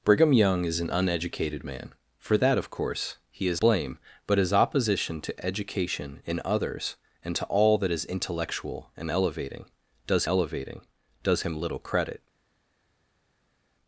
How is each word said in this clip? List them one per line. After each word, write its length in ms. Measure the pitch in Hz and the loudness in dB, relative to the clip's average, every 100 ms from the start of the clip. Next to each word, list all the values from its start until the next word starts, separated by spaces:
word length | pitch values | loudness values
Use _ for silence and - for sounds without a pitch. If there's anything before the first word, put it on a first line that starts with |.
Brigham 300 | - 104 156 | 6 6 8
Young 320 | 127 101 90 | 6 6 4
is 140 | 87 82 | 0 -2
an 100 | 82 | -2
uneducated 720 | 87 92 87 85 - 78 76 | 0 0 0 -4 -4 -4 -4
man. 280 | - 65 - _ _ _ | -8 -10 -12 _ _ _
For 160 | - | 0
that, 220 | 107 127 113 | 2 4 2
of 140 | - | -2
course, 460 | - 71 - - - _ | -6 -4 -4 -8 -12 _
he 180 | - 92 | -4 -2
is 140 | 85 | 4
blame, 400 | 113 98 69 82 - - - | 4 4 -2 -8 -16 -20 0
but 100 | 98 | 2
his 140 | 90 | 4
opposition 680 | 98 117 143 110 92 - 80 | 4 4 2 0 0 -2 -6
to 220 | - - | -6 -6
education 760 | 92 101 101 - 90 - 71 69 | -6 -4 -4 -4 -2 -4 -8 -10
in 160 | - 85 | -6 -4
others 500 | - 104 80 76 - - _ _ | 0 0 -2 -4 -8 -12 _ _
and 100 | 87 | -6
to 100 | 85 - | -4 -2
all 320 | 98 107 107 | 4 4 4
that 120 | 95 | 2
is 140 | 82 | -2
intellectual 840 | - 92 - 82 82 - 76 67 - - | -4 -6 -4 -4 -4 -4 -6 -8 -10 -8
and 140 | 82 | -2
elevating 540 | 87 92 78 69 - - _ _ _ - | 0 0 -2 -8 -8 -14 _ _ _ -2
does 200 | 92 | 0
elevating 540 | - 92 80 78 67 - _ _ _ _ | 2 0 0 -4 -8 -12 _ _ _ _
does 200 | 98 87 | 0 0
him 140 | 87 78 | 0 -4
little 220 | 82 69 | -4 -6
credit. 420 | - 92 80 - _ _ _ _ _ _ _ _ _ _ _ _ _ _ _ _ | -2 -2 -2 -8 _ _ _ _ _ _ _ _ _ _ _ _ _ _ _ _